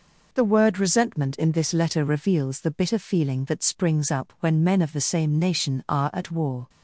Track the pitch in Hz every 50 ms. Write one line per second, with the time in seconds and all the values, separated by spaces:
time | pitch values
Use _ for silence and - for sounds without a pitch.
0 | _ _ _ _ _ _ _ 262 240 202 214 214 220 220 180 190 196 180 - -
1 | 233 233 - 151 139 135 135 - 160 160 156 165 156 - - 165 165 160 - 160
2 | 147 139 151 147 - 202 185 156 135 131 131 - - 160 151 - 185 - 233 208
3 | - - 202 175 151 139 131 131 135 - 156 - - - - - 190 165 156 151
4 | 147 - 156 131 - _ - _ - 165 160 156 160 180 196 190 170 147 151 147
5 | - - - 165 156 151 147 156 170 185 165 - - 139 131 131 - - 156 143
6 | 139 147 - - - - 165 165 160 139 127 123 123 _ _ _